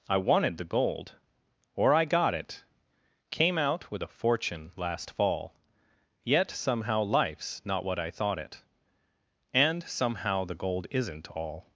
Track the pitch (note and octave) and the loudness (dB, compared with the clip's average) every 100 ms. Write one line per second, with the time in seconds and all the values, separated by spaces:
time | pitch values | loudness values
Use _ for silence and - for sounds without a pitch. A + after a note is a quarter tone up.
0 | - G2 G2 F3 D3 E2+ E2+ A#2 A#2+ D#2+ | 2 2 4 4 2 -2 -2 2 2 -2
1 | E2 - _ _ _ _ _ - A2+ D3+ | -8 -16 _ _ _ _ _ 2 4 4
2 | D#3+ E3+ D3 E2+ - - _ _ _ _ | 4 2 2 0 -6 -14 _ _ _ _
3 | _ _ _ - E3 F3 C#3+ E3+ - G2 | _ _ _ 2 2 4 0 0 -4 -6
4 | E2+ - A#2 A#2 - E2 D#2 F#2+ F2 E2 | -6 -2 0 2 -2 -6 -10 -4 -4 -4
5 | - - G2+ E2 D#2+ _ _ _ _ _ | -6 2 2 2 -4 _ _ _ _ _
6 | _ _ A#2 D3 F#3+ - - A#2+ A2 A2 | _ _ 2 2 2 -2 -2 0 0 0
7 | G#2 C3+ G2+ D2+ - - G2+ F#2+ F#2 F2+ | 2 2 0 -4 -12 -10 -4 -2 0 -2
8 | E2 - G#2 F2 - - _ _ _ _ | -4 -2 -2 -2 -6 -14 _ _ _ _
9 | _ _ _ _ _ B2+ D3 E3+ - - | _ _ _ _ _ 2 2 0 -6 -2
10 | A#2+ A2+ G#2+ G2 F2+ F2 F#2+ F#2 F2 B2+ | 0 0 0 0 -2 -2 -2 -2 -2 -4
11 | A2 D#2 - D#2+ D#2+ D#2 - | -2 -6 -8 -6 -6 -8 -14